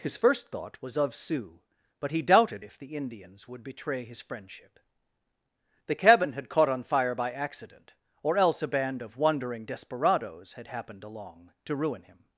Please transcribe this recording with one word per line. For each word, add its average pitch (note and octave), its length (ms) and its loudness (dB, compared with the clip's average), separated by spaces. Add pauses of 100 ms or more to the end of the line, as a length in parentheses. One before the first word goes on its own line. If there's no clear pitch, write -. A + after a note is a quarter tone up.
His - 160 0
first C4 300 2
thought F#2 340 -10
was B2+ 160 -6
of C#3+ 160 2
Sioux. G#2 460 -4 (400)
But C#3+ 100 -4
he D#3 140 -2
doubted D3+ 420 4
if - 160 -20
the C#3+ 160 -12
Indians G#2 540 -10
would A#2+ 160 -14
betray C3 400 -6
his A#2+ 160 -6
friendship. - 580 -14 (1080)
The D3+ 80 0
cabin F#3+ 380 6
had C3 140 -8
caught D#3 220 4
on B2+ 160 -2
fire B2+ 300 2
by A#2+ 180 -4
accident - 640 -10 (280)
or E3 140 0
else F3+ 260 4
a D3 40 -2
band C3 340 -2
of A2+ 160 -12
wandering B2+ 480 0
desperadoes B2 880 -2
had A2+ 160 -14
happened G#2+ 340 -10
along F#2+ 480 -14 (140)
to D3+ 100 -2
ruin C3+ 280 -2
him. - 160 -20 (200)